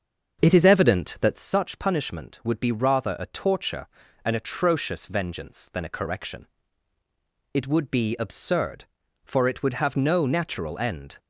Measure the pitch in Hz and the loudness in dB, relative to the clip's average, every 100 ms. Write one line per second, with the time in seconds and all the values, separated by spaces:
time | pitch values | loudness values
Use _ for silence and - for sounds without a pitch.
0 | _ _ _ _ 165 175 180 196 139 92 | _ _ _ _ 6 8 8 8 6 4
1 | 85 - 110 - - 196 - - 196 170 | -2 -2 -2 -2 -2 -2 -2 -4 -2 -2
2 | - 82 - - 113 113 120 107 131 135 | -4 -8 -12 -8 -4 -2 -2 0 0 0
3 | 107 87 90 - 196 190 - 67 - _ | -2 -6 -8 -2 0 0 -4 -8 -12 _
4 | - _ 113 113 - - 175 165 - 87 | -20 _ -4 -2 -4 0 0 2 -2 -6
5 | - 101 90 85 - - - 90 82 - | -4 -4 -4 -6 -12 -12 -8 -8 -8 -6
6 | 85 90 - - - _ _ _ _ _ | -6 -6 -8 -12 -16 _ _ _ _ _
7 | _ _ _ _ _ 139 135 156 143 127 | _ _ _ _ _ -4 0 -2 0 0
8 | 110 110 110 - - 175 90 - - _ | 0 -2 -6 -6 -2 0 -2 -8 -20 _
9 | _ _ - 135 127 123 139 123 143 139 | _ _ -2 2 2 2 -2 0 -2 0
10 | 139 180 135 165 165 - 80 80 120 80 | 2 2 2 0 -2 -6 -6 -4 -4 -4
11 | 69 - | -12 -18